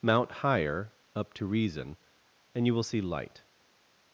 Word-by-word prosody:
Mount 115 +1 +5
higher, 100 - +2 0.2
up 105 -1 -3
to 105 - -4
reason, 100 - 0 0.6
and 120 0 +2
you 120 - +6
will 115 0 +2
see 115 -1 0
light. 90 -3 -5
110 Hz, 145 wpm, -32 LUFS, 95-115 Hz, 0.6 s, you